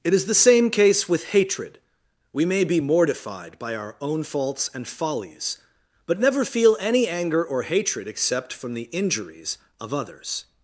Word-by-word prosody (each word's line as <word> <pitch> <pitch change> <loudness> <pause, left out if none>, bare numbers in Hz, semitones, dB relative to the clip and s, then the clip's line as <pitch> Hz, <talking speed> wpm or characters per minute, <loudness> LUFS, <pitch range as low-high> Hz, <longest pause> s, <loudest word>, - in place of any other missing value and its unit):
It 170 +3 +3
is 190 -1 +1
the 220 - +1
same 235 -1 +8
case 200 -1 +5
with 170 -2 -1
hatred. 310 - 0 0.6
We - - +1
may 185 +3 +2
be 175 -1 +1
mortified 140 - -1
by 115 -2 -6
our 105 0 -10
own 155 +2 -4
faults 140 -2 -3
and 125 -3 -10
follies; 160 -2 -5 0.5
but 170 +3 -2
never 270 0 +3
feel 230 -4 +4
any 235 +4 +2
anger 170 -1 -1
or 130 -5 -3
hatred 195 - -1
except 125 +4 -2
from 125 -2 -9
the 115 0 -8
injuries 110 - -3 0.2
of - - -11
others. - - -6
170 Hz, 170 wpm, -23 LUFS, 130-205 Hz, 0.6 s, same